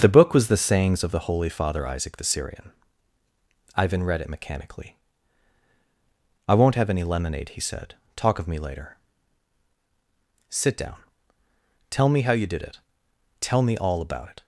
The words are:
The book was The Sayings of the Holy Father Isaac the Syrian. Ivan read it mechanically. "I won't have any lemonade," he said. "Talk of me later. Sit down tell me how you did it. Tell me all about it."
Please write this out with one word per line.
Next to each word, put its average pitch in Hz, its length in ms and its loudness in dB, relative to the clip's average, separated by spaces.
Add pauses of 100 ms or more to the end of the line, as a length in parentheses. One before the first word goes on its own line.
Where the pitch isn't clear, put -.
The 107 80 8
book 131 240 8
was 120 140 4
The 104 100 2
Sayings 95 460 0
of 85 80 -4
the 82 180 -4
Holy 85 180 -2
Father 78 380 -4
Isaac 65 320 -8
the - 60 -14
Syrian. - 480 -6 (1040)
Ivan 92 260 0
read 90 180 0
it 78 100 -8
mechanically. - 680 -12 (1500)
"I 101 80 4
won't 123 180 6
have 113 160 0
any 90 140 -2
lemonade," 85 460 -4
he - 120 -14
said. - 320 -10 (220)
"Talk 110 240 0
of 82 80 -8
me 82 100 -4
later. 69 400 -12 (1500)
Sit - 260 -2
down - 200 -10 (960)
tell 135 180 2
me 143 120 2
how 123 100 0
you 113 160 0
did 87 160 -6
it. - 160 -18 (640)
Tell 127 200 2
me 117 160 0
all 90 240 -2
about 67 300 -10
it." - 80 -20 (100)